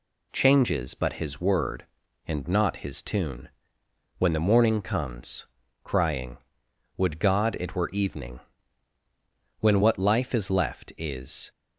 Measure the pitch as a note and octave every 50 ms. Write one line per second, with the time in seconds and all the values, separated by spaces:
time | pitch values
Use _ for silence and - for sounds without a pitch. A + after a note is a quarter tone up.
0 | _ _ _ _ _ _ - - - C3+ C#3 C#3 B2+ - D#2+ C2+ B1 B1+ - _
1 | E2+ D2 - - E2 D2 C#2 - E2+ F#2+ F#2+ E2+ C#2 A1+ A#1 - - _ _ _
2 | _ _ _ _ _ - D#2+ D2 C2 D2+ F2+ G#2 G#2+ F2+ - - - D2 C#2 -
3 | - - - G2+ F2 D#2 C2 B1 C2 - _ _ _ _ _ _ _ _ _ _
4 | _ _ _ _ F#2 F2 D#2+ D#2 E2 F#2 A2+ A#2+ A#2 A2+ A2 G#2+ G2 - G#2+ F2
5 | D2 B1+ A#1+ A#1+ A#1+ - - - - _ _ _ _ _ _ _ _ - - F#2+
6 | E2+ D#2+ D2+ C2 B1+ B1 B1+ - _ _ _ _ _ _ _ _ _ _ _ -
7 | F#2+ F2+ D2+ D#2 - G2 F#2+ G2+ G#2+ A2+ - - F2+ F2 - F#2 F2 - - G2+
8 | G2+ F#2 - D2+ C2 A#1+ - - - _ _ _ _ _ _ _ _ _ _ _
9 | _ _ _ _ _ _ _ _ _ _ _ _ G#2+ G#2+ G#2 G2 G2 A2+ - -
10 | F#2+ G2+ G#2+ A#2 B2+ - - A#2 F#2+ - F#2+ F#2+ D#2+ A#1 - - - - - -
11 | E2 D#2 C2+ B1+ C2 - - - - - _ _ _ _ _